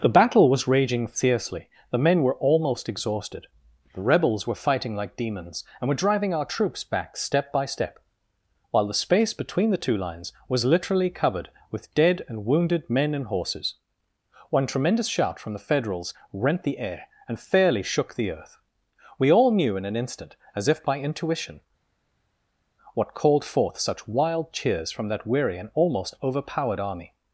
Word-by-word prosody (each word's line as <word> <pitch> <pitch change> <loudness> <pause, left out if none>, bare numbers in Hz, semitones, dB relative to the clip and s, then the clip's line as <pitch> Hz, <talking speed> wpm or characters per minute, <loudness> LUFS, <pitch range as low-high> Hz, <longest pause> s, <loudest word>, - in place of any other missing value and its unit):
The - - +5
battle 225 - +8
was 135 0 +2
raging 130 -2 +3
fiercely, 120 +1 -1 0.2
the 120 - +1
men 165 +3 +5
were 130 0 +3
almost 140 -4 +1
exhausted, 105 0 -5 0.5
the 95 - -9
rebels 115 - +3
were 120 - -1
fighting 125 +1 -1
like 105 -2 -6
demons, 95 -8 -6 0.2
and 125 - -3
were 145 +1 0
driving 205 -1 +2
our 150 -3 -1
troops - - -2
back - - -5
step 140 0 -1
by 140 -1 0
step, - - -5 0.7
while 105 - +3
the 105 - -5
space 205 - +3
between 205 +5 -1
the 190 -4 0
two 125 -3 +1
lines 85 -2 -7 0.2
was 125 -2 +1
literally 180 +5 +2
covered - - -2 0.2
with - - -10
dead 175 +4 +4
and 110 -4 -9
wounded 170 +3 +1
men 140 +5 +1
and 140 -4 -4
horses. 95 -4 -3 0.7
One 135 - +2
tremendous 175 - +1
shout 230 - -1
from 110 - -9
the 100 - -11
Federals 100 - -1 0.2
rent 135 - 0
the 140 -1 -3
air - - -7 0.2
and - - -6
fairly 180 - +3
shook - - -2
the - - -2
earth. - - -15 0.6
We 135 +3 +5
all 250 +5 +7
knew 150 - +2
in 95 - -6
an 100 +2 -4
instant, 120 +1 -6 0.2
as 100 - -3
if 155 - +2
by 140 -1 0
intuition, 155 - -4 1.4
what - - -2
called 145 -2 +3
forth - - -1
such - - -3
wild 160 +6 0
cheers 80 0 -2
from 110 -2 -6
that 110 0 -5
weary 120 -7 0
and 105 - -11
almost 165 +3 +1
overpowered 135 -5 -2
army. 95 -4 -7
135 Hz, 175 wpm, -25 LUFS, 105-160 Hz, 1.4 s, battle